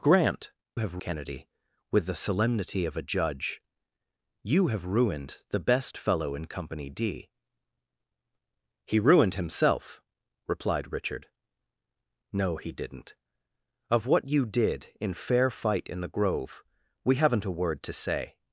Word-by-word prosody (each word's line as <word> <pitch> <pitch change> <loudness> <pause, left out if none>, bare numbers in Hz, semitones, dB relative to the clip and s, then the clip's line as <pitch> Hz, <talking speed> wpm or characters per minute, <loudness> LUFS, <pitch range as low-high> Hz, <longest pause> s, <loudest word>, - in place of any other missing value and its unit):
"Grant," - - +4 0.3
have 90 -5 -4
Kennedy, 75 -7 -7 0.4
with 105 -5 +4
the 90 -3 -1
solemnity 100 -2 +1
of 80 - -5
a - - -3
judge, 75 -4 -2 0.8
"you 170 - +4
have 95 - -3
ruined 95 - 0
the - - 0
best 125 +2 +2
fellow 70 - 0
in 80 +3 -7
Company 80 -5 -8
D". 110 +2 -4 1.5
"He 110 - +2
ruined 125 - +7
himself," 85 -4 +1 0.4
replied - - -2
Richard. - - -5 1.0
"No, 95 -4 0
he - - -8
didn't. - - -10 0.7
Of 115 0 +3
what 135 - +3
you 140 -2 +3
did 115 0 -1
in 100 -4 -2
fair 125 +6 +3
fight 110 -3 -2
in 90 - -6
the 90 - -7
grove, 100 -10 -1 0.4
we 130 - +4
haven't 125 -7 +3
a 90 -3 -4
word 80 -6 -1
to - - -4
say. - - +1
100 Hz, 135 wpm, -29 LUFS, 85-120 Hz, 1.5 s, ruined